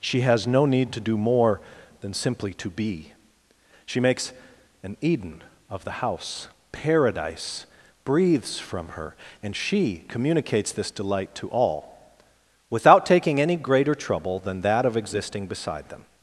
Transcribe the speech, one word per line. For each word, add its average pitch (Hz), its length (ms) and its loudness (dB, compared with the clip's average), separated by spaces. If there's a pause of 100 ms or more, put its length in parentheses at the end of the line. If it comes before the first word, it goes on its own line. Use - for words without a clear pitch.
She 127 200 -2
has 120 260 4
no 131 180 4
need 131 280 2
to 117 60 -8
do 110 160 0
more 113 460 4 (400)
than 98 120 -10
simply 104 420 -4
to - 160 -8
be: 92 420 -6 (720)
she - 140 -4
makes 123 340 0 (480)
an 98 180 -12
Eden 104 440 -2 (260)
of 98 160 -12
the - 160 -8
house; - 460 -6 (240)
Paradise 104 960 -2 (360)
breathes 160 540 2
from 87 300 -8 (100)
her; 78 180 -12 (280)
and 104 120 -6
she 139 520 -2
communicates 127 640 0
this - 180 -4
delight 98 460 -4
to - 140 -10
all, 92 680 -4 (560)
without 165 340 8
taking 175 360 4
any 170 160 2
greater 135 360 2
trouble 92 460 -4
than 95 220 -6
that 110 240 2
of 117 100 0
existing 104 540 -4
beside 80 400 -8
them. - 160 -20 (180)